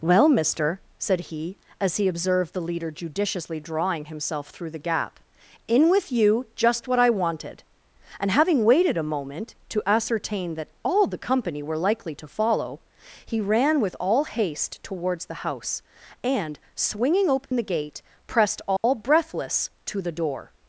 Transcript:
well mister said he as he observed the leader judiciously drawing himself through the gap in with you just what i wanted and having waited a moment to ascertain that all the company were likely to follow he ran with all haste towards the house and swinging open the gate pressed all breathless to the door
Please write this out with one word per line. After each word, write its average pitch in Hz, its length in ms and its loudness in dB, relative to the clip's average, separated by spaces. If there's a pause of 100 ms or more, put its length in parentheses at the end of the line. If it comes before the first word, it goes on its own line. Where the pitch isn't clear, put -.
well 180 260 6
mister 165 520 0 (160)
said 175 320 -2
he 160 300 -8 (200)
as 190 180 -2
he 208 100 2
observed 180 480 0
the 185 60 -2
leader 165 280 -4
judiciously 165 680 -6
drawing 160 460 -2
himself 151 440 -6
through 165 220 -8
the 156 80 -8
gap 151 400 -2 (480)
in 285 220 6
with 381 220 2
you 233 440 4
just 240 340 0
what 254 120 2
i 247 100 6
wanted 175 540 -4 (540)
and 202 140 -2
having 285 320 4
waited 269 320 4
a 156 160 -2
moment 143 440 -6 (120)
to - 180 -4
ascertain 208 720 -2
that 156 140 -8 (160)
all 381 200 4
the 180 120 -4
company 175 440 -2
were 156 160 -4
likely 180 380 -2
to - 120 -16
follow 165 520 -2 (460)
he 220 160 -2
ran 247 400 2
with 190 180 0
all 214 240 2
haste 190 600 -4
towards 180 420 -4
the - 200 -10
house 139 360 -4 (420)
and 180 360 -2 (160)
swinging 311 540 0
open 254 280 0
the 233 60 -2
gate 156 380 -4 (240)
pressed - 440 2
all 233 260 2
breathless 220 760 0 (180)
to 202 140 -4
the 170 120 -4
door 147 400 -4 (140)